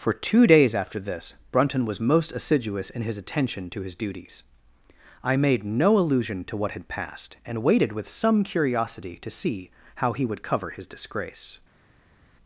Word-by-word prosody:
"'For -, -, +1 dB
two 235 Hz, +2 st, +5 dB
days 145 Hz, -8 st, +8 dB
after 100 Hz, +1 st, -3 dB
this 100 Hz, 0 st, -7 dB, 0.2 s
Brunton 130 Hz, -1 st, +2 dB
was 105 Hz, -2 st, -5 dB
most 155 Hz, +8 st, +3 dB
assiduous 110 Hz, -10 st, -1 dB
in 120 Hz, -, -7 dB
his 110 Hz, -2 st, -4 dB
attention 100 Hz, -, -3 dB
to 100 Hz, -, -8 dB
his 95 Hz, -1 st, -8 dB
duties. 100 Hz, 0 st, -8 dB, 0.8 s
I 130 Hz, +1 st, +2 dB
made 135 Hz, -6 st, +3 dB
no 145 Hz, -, +4 dB
allusion 125 Hz, -, +1 dB
to 110 Hz, -, -7 dB
what 105 Hz, -2 st, -2 dB
had -, -, -11 dB
passed, -, -, -8 dB
and 115 Hz, -2 st, -6 dB
waited 110 Hz, -, +4 dB
with 105 Hz, -1 st, -7 dB
some 220 Hz, -2 st, +3 dB
curiosity 115 Hz, -, -2 dB
to -, -, -10 dB
see 90 Hz, -1 st, -2 dB, 0.3 s
how 125 Hz, -2 st, 0 dB
he 135 Hz, +1 st, -1 dB
would 105 Hz, -5 st, -5 dB
cover -, -, -3 dB
his -, -, -11 dB
disgrace. -, -, -7 dB
115 Hz, 175 wpm, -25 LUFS, 105-140 Hz, 0.8 s, days